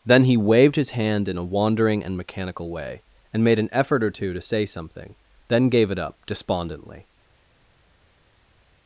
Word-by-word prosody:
Then 125 +1 +7
he 130 -1 +4
waved 115 +7 +6
his 145 -5 -1
hand 110 -4 -1
in 95 -1 -4
a 85 - -6
wandering 105 +3 +1
and 95 +1 -7
mechanical 90 -1 -9
way, 85 -1 -10 0.3
and 110 +1 0
made 115 -1 +4
an 110 - -1
effort 135 +1 +1
or 105 - 0
two 95 -1 -6
to 90 - -8
say 105 +3 -2
something, 85 -4 -13 0.3
then 120 +2 +3
gave 115 -4 +3
it 100 - -5
up, 85 - -9
despondently. 85 -4 -7
110 Hz, 170 wpm, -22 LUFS, 90-115 Hz, 0.3 s, Then